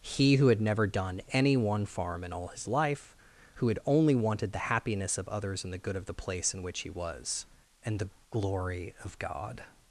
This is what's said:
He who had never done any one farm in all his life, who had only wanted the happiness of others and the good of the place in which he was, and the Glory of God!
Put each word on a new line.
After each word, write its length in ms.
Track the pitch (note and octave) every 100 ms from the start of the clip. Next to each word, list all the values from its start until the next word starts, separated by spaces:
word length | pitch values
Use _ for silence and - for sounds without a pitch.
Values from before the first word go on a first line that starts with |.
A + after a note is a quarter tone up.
He 360 | - - C#3 C#3
who 100 | C3+
had 120 | A2
never 280 | G#2+ G#2+ G#2
done 340 | G2+ F#2 F#2 -
any 240 | C3 C#3
one 300 | C3+ G#2 G#2+
farm 380 | G2+ - F2 E2+
in 100 | F2+
all 140 | F2 F2+
his 200 | - -
life, 480 | B2+ D#3 C#3+ - - - - -
who 120 | - B2
had 120 | G#2
only 300 | - D3 D#3
wanted 360 | C3 A2 G#2+ G#2
the 160 | - -
happiness 520 | A#2+ - G2+ F#2+ -
of 100 | G2+
others 340 | G#2 G2+ F#2+
and 80 | F#2
the 60 | F#2
good 180 | G2+
of 120 | F#2+ F2+
the 60 |
place 420 | - - F2+ -
in 80 | F#2+
which 160 | F2+ -
he 100 | -
was, 560 | F2 E2+ C2+ - - - - _ _
and 140 | - G#2+
the 100 | G2 - _
Glory 640 | A#2 G2 F#2+ F#2 F2+ F2 -
of 160 | G2+ -
God! 440 | - C#2+ G#2+ B2 - _ _